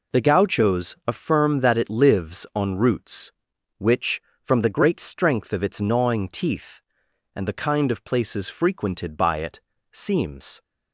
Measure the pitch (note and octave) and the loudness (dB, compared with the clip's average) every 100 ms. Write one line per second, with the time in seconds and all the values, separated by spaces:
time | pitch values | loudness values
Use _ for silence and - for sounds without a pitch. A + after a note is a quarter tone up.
0 | _ C3 A#2 D3+ G3+ - G#2+ F2+ F2 - | _ 0 4 4 4 4 2 2 -4 -6
1 | - A#2 - D#3 D3+ C#3+ B2 A2+ - A2 | -8 -8 0 2 2 2 2 0 -2 4
2 | C#3+ G#2 E2 F2 - G#2 G2 F#2+ A#2+ F2+ | 4 4 0 -8 -6 -2 -2 2 2 0
3 | - - - _ _ _ _ _ G2+ B2 | -4 -6 -6 _ _ _ _ _ 0 0
4 | - - _ _ - B2+ G#2+ A#2+ D3 E3+ | -2 -8 _ _ -2 0 2 2 2 0
5 | - - E3+ A#2+ - G2 G2 - G#2 A#2+ | -8 0 0 0 -4 -4 -2 -2 0 0
6 | B2 A2+ F#2+ - F3 F2+ - - _ _ | 0 0 -4 -4 -4 -4 -8 -20 _ _
7 | _ _ _ - F#2+ - - D3 C#3 A2+ | _ _ _ -6 -6 -4 -2 0 0 -2
8 | - B2 A2+ G#2 F#2+ - F3 F#3+ G2+ F2+ | -2 -2 0 -4 -6 -2 -2 0 -4 -4
9 | E2+ D2+ F2 D#2 D#2 - _ _ _ - | -8 -2 0 0 -6 -10 _ _ _ -8
10 | - F#3+ E2 C#2 - - _ _ _ | -2 0 -2 -6 -10 -10 _ _ _